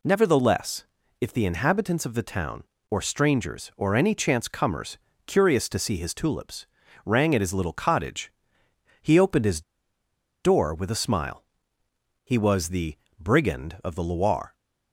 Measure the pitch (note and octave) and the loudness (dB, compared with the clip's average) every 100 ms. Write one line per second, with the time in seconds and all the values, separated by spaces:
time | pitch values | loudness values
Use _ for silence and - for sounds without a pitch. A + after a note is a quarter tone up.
0 | D3 G3 G#3+ D3 B2 F#2+ - - _ _ | 0 2 4 6 4 2 -2 -12 _ _
1 | _ _ A#2 - G2 E2+ C#3 F#3+ F#3+ E3+ | _ _ -4 0 0 0 0 0 0 -4
2 | C3+ A#2 - G2+ D2 A1 - _ _ G2+ | -4 -6 -4 -6 -6 -8 -16 _ _ -4
3 | - - D3 C3+ E2 A1 - - G2+ G#2+ | -4 0 2 2 -2 -10 -16 -4 0 2
4 | G3+ G#3+ - B2 - - C3+ D2+ - - | 2 0 0 0 -2 -4 -2 -2 -8 -16
5 | _ _ - F#3+ F#3+ B2 - G2+ - F#2 | _ _ -2 2 4 2 0 -6 -4 -4
6 | F2 - D#3+ F2 - - - _ _ - | -6 -4 -4 -4 -8 -18 -18 _ _ -16
7 | - A#2 D#3+ B2+ F#2+ F#2+ E2+ - - D#3 | 0 2 4 2 0 -2 -4 -2 0 0
8 | C#2 - - _ _ _ _ _ _ _ | -2 -10 -14 _ _ _ _ _ _ _
9 | - D#3+ F#3+ D3+ G#2+ D#2 _ _ _ _ | 2 4 4 2 0 -2 _ _ _ _
10 | _ _ _ _ F3 F3+ D#2+ D#2+ F2+ G2+ | _ _ _ _ 2 2 2 -4 -4 -4
11 | - G2 C2+ - _ _ _ _ _ _ | -2 -2 -2 -10 _ _ _ _ _ _
12 | _ _ _ B2 G#2 G2 E2 F2+ E2 - | _ _ _ 2 2 2 0 -4 -4 -8
13 | _ _ E2 D3 A#2+ C2 D2+ - F2+ F2 | _ _ 2 2 2 -4 -8 -8 -8 -6
14 | E2+ E2+ G2+ E2 - _ _ _ _ | -4 0 0 -2 -6 _ _ _ _